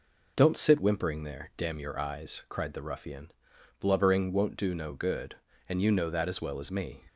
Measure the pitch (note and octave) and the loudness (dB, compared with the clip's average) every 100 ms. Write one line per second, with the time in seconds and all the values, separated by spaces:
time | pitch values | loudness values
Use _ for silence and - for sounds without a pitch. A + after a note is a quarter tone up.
0 | _ _ _ - D3 - - D3+ G2 G#2 | _ _ _ 4 6 6 6 6 6 2
1 | E2+ D2+ D2+ C#2 D2+ - E2+ D2+ D2 - | -2 -4 -8 -10 -14 -6 -4 -4 -6 -6
2 | D2 D2 D#2 - - - D#2 D2 D2 C#2+ | -6 -6 -8 -10 -8 -6 -6 -6 -8 -8
3 | - C#2 D#2+ _ _ _ - _ G2 F#2+ | -10 -12 -14 _ _ _ -20 _ 2 4
4 | F#2+ F#2+ F#2 F#2+ G#2 - G2 E2+ D#2 C#2+ | 4 4 2 0 0 -2 -2 -2 -6 -4
5 | F#2 D2 C2+ - _ _ - F#2 G#2 G2+ | -2 -2 -6 -16 _ _ -6 0 2 2
6 | E2 E2 E2+ F2+ D2+ C#2 D2 G2 D#2+ - | 2 -2 -2 -4 -6 -6 -4 -4 -6 -10
7 | - | -20